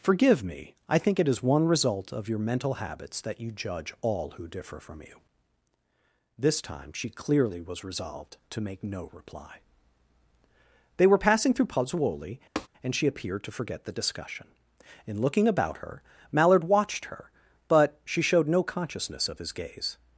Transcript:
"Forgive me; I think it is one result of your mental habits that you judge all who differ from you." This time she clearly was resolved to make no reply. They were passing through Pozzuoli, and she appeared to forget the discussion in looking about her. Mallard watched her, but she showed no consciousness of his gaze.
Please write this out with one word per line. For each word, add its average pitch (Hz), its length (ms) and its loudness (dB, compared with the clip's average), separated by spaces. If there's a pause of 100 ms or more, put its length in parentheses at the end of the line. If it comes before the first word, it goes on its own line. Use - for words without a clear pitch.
"Forgive 190 420 6
me; 78 300 -10 (160)
I 156 80 4
think 190 220 2
it 170 80 4
is 123 160 0
one 147 240 4
result 131 440 0
of 113 160 -6
your 110 120 -2
mental 120 360 -2
habits 76 460 -10
that - 180 -8
you 117 140 -8
judge 90 480 -8
all 92 320 0
who - 160 -12
differ - 320 -12
from 78 220 -16
you." - 180 -20 (1160)
This 143 240 2
time 71 320 -14
she - 160 -6
clearly 120 500 2
was 87 240 -10
resolved 78 540 -10 (120)
to 110 120 -6
make 98 200 -8
no 95 300 -8
reply. - 460 -16 (1400)
They 180 100 6
were 196 120 6
passing 220 340 4
through 233 160 2
Pozzuoli, 123 720 -2 (420)
and 127 100 -2
she - 140 0
appeared 101 380 -4
to 104 80 -12
forget 92 320 -8
the 101 80 -10
discussion - 560 -8 (580)
in 104 140 -6
looking 139 260 4
about 113 320 0
her. - 240 -12 (300)
Mallard 165 320 6
watched 202 400 2
her, - 260 -16 (380)
but 151 380 6
she - 160 -2
showed 156 260 4
no 180 160 2
consciousness - 640 -6
of 76 120 -8
his 82 120 -8
gaze. - 460 -10 (200)